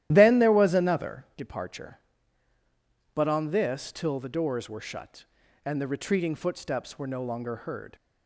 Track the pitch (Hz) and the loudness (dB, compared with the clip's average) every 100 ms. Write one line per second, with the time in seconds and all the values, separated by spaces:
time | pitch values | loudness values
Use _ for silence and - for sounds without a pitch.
0 | _ 160 214 247 226 208 196 180 180 165 | _ 8 8 8 6 6 6 4 2 0
1 | - - - - 131 110 90 - - - | -4 -12 -18 -14 -10 -10 -10 -12 -18 -20
2 | _ _ _ _ _ _ _ _ _ _ | _ _ _ _ _ _ _ _ _ _
3 | _ - 151 151 151 190 151 135 - - | _ -2 0 0 -2 -2 -2 -4 -10 -6
4 | 165 135 127 160 160 123 110 107 - 95 | -4 -4 -6 -4 -2 -4 -6 -12 -10 -12
5 | - - _ _ _ _ 143 147 139 139 | -14 -20 _ _ _ _ -6 -4 -4 -6
6 | - 196 170 151 180 - - 131 - - | 0 0 0 -2 -4 -6 -6 -6 -6 -12
7 | 135 127 123 117 120 113 - 117 104 - | -8 -6 -6 -6 -6 -8 -8 -10 -12 -20
8 | _ _ | _ _